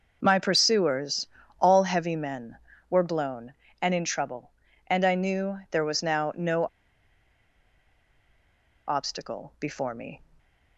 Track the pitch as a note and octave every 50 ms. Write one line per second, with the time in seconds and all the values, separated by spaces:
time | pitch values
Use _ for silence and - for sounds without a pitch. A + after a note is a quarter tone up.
0 | _ _ _ _ - G3 F#3+ F#3+ - G3+ F3 - - - A3+ G#3 F3+ D3+ C3 C3+
1 | C#3+ C#3+ - - - _ _ - - _ _ - - F3+ F#3+ F#3+ F#3+ F3+ F#3 F3
2 | D#3+ E3+ E3 D#3+ D3+ C#3 C#3 B2+ A#2+ A2+ - - - _ - - _ _ F3+ F#3
3 | F3+ E3 F3 D#3 C#3+ C3+ B2+ A#2 A#2 A#2+ - _ _ - _ _ F3+ F3+ F3+ F3
4 | E3+ - - - C#3+ C3 C3 A#2+ - _ _ _ _ _ _ _ _ _ F#3 F#3
5 | F#3+ F#3+ F#3 F#3 F#3 F#3+ F#3+ F#3+ F#3+ G3 G3 G3 F#3+ _ - D#3+ D#3 D3+ D3+ -
6 | - D#3+ D#3 D3+ D3+ D3+ - - F3 E3+ E3 E3 E3+ - _ _ _ _ _ _
7 | _ _ _ _ _ _ _ _ _ _ _ _ _ _ _ _ _ _ _ _
8 | _ _ _ _ _ _ _ _ _ _ _ _ _ _ _ _ _ - D3 C#3
9 | - - - - - - A#2 G2+ - D#3 _ _ - D3 - - C#3 B2 A#2 A#2
10 | B2 - - - - _ _ _ _ _ _ _ _ _ _